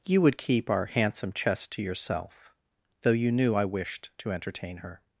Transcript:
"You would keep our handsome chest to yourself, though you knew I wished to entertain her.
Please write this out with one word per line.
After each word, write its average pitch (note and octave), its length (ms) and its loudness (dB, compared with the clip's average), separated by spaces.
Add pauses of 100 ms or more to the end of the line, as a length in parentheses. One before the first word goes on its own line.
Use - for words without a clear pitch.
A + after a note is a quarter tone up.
"You F#3+ 160 4
would D3+ 160 6
keep A#2 320 0
our G2 180 0
handsome G#2 460 0
chest - 400 -2
to - 80 -8
yourself, F2+ 720 -4 (480)
though A#2+ 100 4
you A#2 200 2
knew A#2+ 240 2
I G2+ 100 2
wished F#2+ 540 -6
to G#2+ 120 -6
entertain F2+ 460 -8
her. E2+ 240 -14 (200)